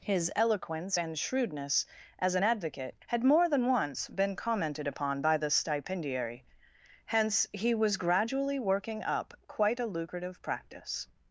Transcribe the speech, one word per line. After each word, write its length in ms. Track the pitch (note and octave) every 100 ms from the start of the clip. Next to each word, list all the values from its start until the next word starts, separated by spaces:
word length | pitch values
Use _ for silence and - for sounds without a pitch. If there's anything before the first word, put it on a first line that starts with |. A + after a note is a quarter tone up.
His 280 | - F#3+ E3+
eloquence 600 | - A3+ G#3 - D#3+ F#3
and 240 | F#3 E3 D#3
shrewdness 680 | - C4 A3+ D3 C#3+ - - - - -
as 160 | F#3
an 80 | F3+
advocate 520 | G3+ A3+ E3+ C#3+ C3 - -
had 180 | A#3+
more 240 | B3+ D#4 F4
than 180 | C#4+ B3
once 420 | B3 D3 C3+ -
been 280 | F3 G3 F#3
commented 500 | A#3 A3 D#3 D3 C#3+
upon 360 | C#3 C#3+ C#3
by 160 | D#3 D#3
the 100 | D3
stipendiary, 960 | - - D3 - F#3 D3 B2+ A#2 A#2+ - - - _ - - -
hence 400 | A3 A3 G#3 -
he 220 | G3 A3+
was 240 | A3+ G#3+ G3
gradually 640 | F3 F3+ A3+ C4+ C#4 C#4
working 440 | G#3 G3 A3+ A3
up 300 | - C#3 - - -
quite 340 | - G#3 A#3+
a 60 | A#3
lucrative 560 | E3+ E3 F3 F3+ F3+
practice. 640 | - B2 - F3 - - - _ _